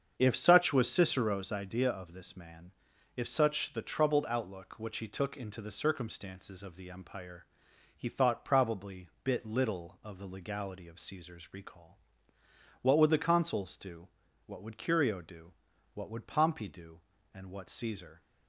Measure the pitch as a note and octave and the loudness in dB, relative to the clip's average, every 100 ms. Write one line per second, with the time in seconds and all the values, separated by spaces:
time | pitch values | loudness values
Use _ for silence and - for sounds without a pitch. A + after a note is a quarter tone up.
0 | _ _ B2+ - - F3 - C3+ A#2+ - | _ _ 2 6 8 8 8 2 4 4
1 | E3 - A2 G2 F#2+ G#2 G2+ A2 B2+ F#2+ | 4 4 0 0 -2 -6 -4 0 0 -2
2 | F2 F2+ - F#2 E2+ E2 F2 _ _ _ | -10 -12 -12 -12 -14 -16 -20 _ _ _
3 | _ - A#2+ - D3+ - - A#2 - - | _ -6 -4 2 2 2 -4 -6 -6 0
4 | D3+ D3 G#2+ A#2+ F#2+ F#2+ - - A2 - | 4 4 2 -4 -4 -12 -14 -8 -6 -6
5 | G#2+ - C#3 D3 A2 G#2+ G#2 - D#3 D3+ | -8 -2 -2 -2 -8 -8 -8 -2 0 0
6 | A2 - F#2+ F#2+ - F#2 G2 E2+ F2+ F2+ | -6 -6 -10 -10 -12 -10 -12 -12 -10 -10
7 | F2+ G2+ F2+ F2 _ _ _ _ _ _ | -10 -10 -10 -14 _ _ _ _ _ _
8 | A2+ - B2+ A#2 - C3+ A#2 G#2+ G2+ F#2 | -6 4 4 4 4 4 4 0 -6 -10
9 | F2+ _ - B2 A2 A2+ B2 F#2 E2+ - | -14 _ -2 -2 0 0 0 0 -8 -12
10 | G#2+ F#2 G2 F#2+ F2+ G#2 G2+ F#2 E2+ E2 | -12 -10 -10 -8 -6 -4 -4 -8 -14 -12
11 | - F#2+ E2+ E2+ - G2 F#2+ F2 E2+ F2+ | -10 -10 -14 -16 -14 -14 -14 -20 -20 _
12 | _ _ _ _ _ _ - _ B2+ D3+ | _ _ _ _ _ _ -20 _ 4 6
13 | D#3 D#3 - E3+ - G#2+ F#2 - F#2+ E2+ | 6 4 4 2 2 -2 -4 -10 -10 -12
14 | F2 _ _ _ - F#2+ G#2+ G#2+ - E3 | -16 _ _ _ -12 -10 -10 -8 0 2
15 | C3 F#2+ E2+ E2+ E2+ _ _ _ _ - | 2 0 -8 -16 -18 _ _ _ _ -10
16 | F#2 A2+ - - D#3+ - G2+ E2 E2 E2 | -8 -8 -2 4 4 2 -8 -10 -16 -18
17 | _ _ _ G2 F#2+ F#2+ F2+ - A#2 G2 | _ _ _ -14 -10 -10 -10 -6 -4 -6
18 | D#2+ D#2+ _ _ | -10 -20 _ _